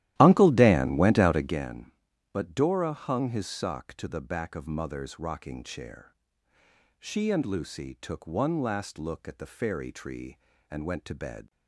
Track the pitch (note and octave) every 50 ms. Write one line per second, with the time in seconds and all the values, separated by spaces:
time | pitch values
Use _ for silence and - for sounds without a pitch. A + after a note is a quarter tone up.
0 | _ _ _ _ C#3 F3 F#3+ - G3+ F3 C3 G#2+ B2 A2 F2+ C#2 B1+ B1+ C#2 C#2+
1 | F2 G#2+ - - F#2+ F2 E2 D#2+ C#2+ C#2 E2 D2+ C2+ B1 A#1 A#1 A#1 - _ _
2 | _ _ _ _ _ _ _ G2+ F#2 F2 D#2+ - C#3+ E3+ F#3+ F#3 F3 D#3+ D3 -
3 | - - C3 B2 C3+ B2 A#2 A2 F2+ - - - - F#2 D2+ B1 - - - -
4 | - D2+ D2+ E2 C2+ C#2+ F2 E2+ E2 - - E2+ C#2 D#2 D#2 D#2 D#2+ D2 D2 C#2
5 | C#2 C2 - - D#2+ E2 D#2 - - D2 B1+ B1+ B1 - - - B1 A1+ G1+ -
6 | - _ _ _ _ _ _ _ _ _ _ _ _ _ _ _ _ _ _ _
7 | - - - G#3+ G#3 G#3+ G3+ E3 C3+ G#2+ F#2+ E2+ D2 - - - C#2 C2 C2 _
8 | - - E2 - - D2+ D#2+ G2+ C3 D#3 E3+ D#3+ C3 A2+ G#2 G2+ G2+ - - -
9 | D#2 D#2+ D#2+ - - D#2+ - _ D#2+ - - - B2 A2 F#2+ D2 C2 B1+ - -
10 | - C#2 B1+ B1 B1+ C2 B1+ _ _ _ _ _ _ _ D2+ D2+ D2+ E2+ F2+ -
11 | _ - F2 C#2 D2 C2 A#1 G#1+ G#1+ _ _ _ _